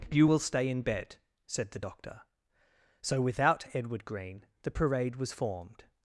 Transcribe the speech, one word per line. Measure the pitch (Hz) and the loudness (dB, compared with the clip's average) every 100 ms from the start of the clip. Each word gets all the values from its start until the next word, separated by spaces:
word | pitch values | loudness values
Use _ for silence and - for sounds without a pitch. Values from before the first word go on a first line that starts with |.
| - | 2
"You | 147 156 | 6 8
will | 156 | 6
stay | - 131 131 | 2 -2 0
in | 127 | 0
bed," | 120 104 - - _ _ _ | -2 -2 -6 -18 _ _ _
said | - 104 | -6 -6
the | 104 | -8
doctor. | 95 - - - - _ _ _ _ _ _ _ | -10 -10 -16 -16 -20 _ _ _ _ _ _ _
So | - 135 | -2 0
without | 127 120 143 165 - | 0 4 4 4 -2
Edward | 135 117 113 - | -6 -4 -8 -6
Green | 104 92 98 - _ | -8 -8 -14 -18 _
the | - | -8
parade | - 156 131 123 123 | 0 0 2 -2 -4
was | 131 | -8
formed. | - 117 92 87 - - _ | -4 -4 -4 -10 -20 -20 _